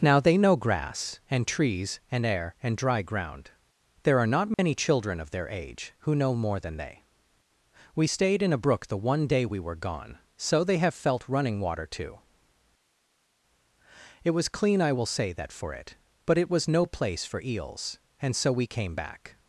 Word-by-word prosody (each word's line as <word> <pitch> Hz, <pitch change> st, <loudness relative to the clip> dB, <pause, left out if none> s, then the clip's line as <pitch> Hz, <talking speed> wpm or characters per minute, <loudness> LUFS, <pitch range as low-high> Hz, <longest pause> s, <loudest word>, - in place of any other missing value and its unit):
Now 140 Hz, -2 st, +9 dB
they 165 Hz, +4 st, +6 dB
know 195 Hz, -1 st, +7 dB
grass, 100 Hz, -, -2 dB
and 130 Hz, -3 st, +1 dB
trees, 105 Hz, -, 0 dB
and 125 Hz, -2 st, -1 dB
air, 95 Hz, -5 st, -1 dB
and 115 Hz, -2 st, 0 dB
dry 125 Hz, -1 st, +1 dB
ground. 85 Hz, -9 st, -7 dB, 0.5 s
There 140 Hz, -3 st, +5 dB
are 120 Hz, -, +4 dB
not 195 Hz, -, +2 dB
many 190 Hz, -8 st, +2 dB
children 115 Hz, -, +1 dB
of 80 Hz, -2 st, -10 dB
their -, -, -5 dB
age -, -, -9 dB
who 155 Hz, -, 0 dB
know 135 Hz, -3 st, +2 dB
more 105 Hz, -4 st, -1 dB
than 85 Hz, -4 st, -9 dB
they. -, -, -11 dB, 0.9 s
We 160 Hz, 0 st, +3 dB
stayed 195 Hz, +4 st, +2 dB
in 190 Hz, -4 st, +3 dB
a 145 Hz, -, +3 dB
brook 125 Hz, -6 st, +1 dB
the 105 Hz, -, -4 dB
one 130 Hz, +9 st, +1 dB
day 130 Hz, -3 st, +3 dB
we 105 Hz, -4 st, -4 dB
were 85 Hz, -1 st, -7 dB
gone, -, -, -8 dB, 0.2 s
so 155 Hz, +2 st, +3 dB
they 190 Hz, -1 st, +2 dB
have 175 Hz, 0 st, +3 dB
felt 130 Hz, -5 st, -1 dB
running 130 Hz, -6 st, 0 dB
water 85 Hz, -4 st, -3 dB
too. -, -, -10 dB, 2.0 s
It 170 Hz, -, +3 dB
was 170 Hz, -1 st, +2 dB
clean 205 Hz, -2 st, +2 dB
I 150 Hz, -5 st, +3 dB
will 120 Hz, -2 st, -1 dB
say 95 Hz, -3 st, -1 dB
that -, -, -9 dB
for -, -, -8 dB
it -, -, -14 dB, 0.3 s
but 165 Hz, 0 st, +5 dB
it 175 Hz, +1 st, +2 dB
was 170 Hz, -2 st, +2 dB
no 170 Hz, +2 st, +4 dB
place 95 Hz, -, -3 dB
for -, -, -7 dB
Eels, 115 Hz, -8 st, -6 dB, 0.2 s
and 130 Hz, -4 st, -1 dB
so 135 Hz, -, +3 dB
we 125 Hz, -1 st, -1 dB
came 105 Hz, -7 st, -5 dB
back." -, -, -10 dB
125 Hz, 195 wpm, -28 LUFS, 100-160 Hz, 2.0 s, Now